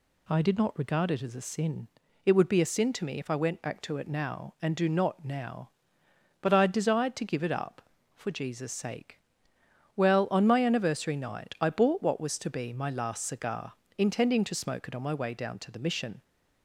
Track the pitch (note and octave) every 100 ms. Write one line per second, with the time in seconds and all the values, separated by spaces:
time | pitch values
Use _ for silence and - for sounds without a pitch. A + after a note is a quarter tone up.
0 | _ _ - D#3+ E3 G3 G#3 - C#3 D#3
1 | F3+ C#3 B2+ B2 - - D#3+ B2 A#2 _
2 | _ _ - F#3+ F3+ F#3+ D#3+ - A#3 A#3+
3 | D3 C#3 C#3+ D3+ D#3+ F3+ D3+ - - C#3+
4 | - D3 C#3+ - - _ D#3+ D#3+ E3+ D#3+
5 | F#3 - C#3+ C#3 A#2+ B2 B2+ _ _ _
6 | _ _ _ _ G3 G3 F#3+ A3 G#3 A3
7 | B3+ - A3 D3 E3 C#3+ - - _ _
8 | _ _ - C#3+ C3+ A#2+ B2+ - A#2+ A#2
9 | - - _ _ _ _ _ _ _ -
10 | F#3+ G3 G3 F#3+ G#3+ A#3+ B3 A#3 F3+ D3+
11 | - C#3+ B2 G#2+ - - D#3+ D#3 B3 F#4
12 | D#3+ - D3+ - E3+ C3 A#2+ A#2+ C#3+ B2+
13 | A#2 A2 - C3 A#2+ A2+ - - _ -
14 | G3+ - A#3+ A#3+ G3+ - - B2 - B2+
15 | C#3 D3+ A#2+ A#2+ A#2+ A#2 - A2 D3+ -
16 | A#2 - _ _ _ _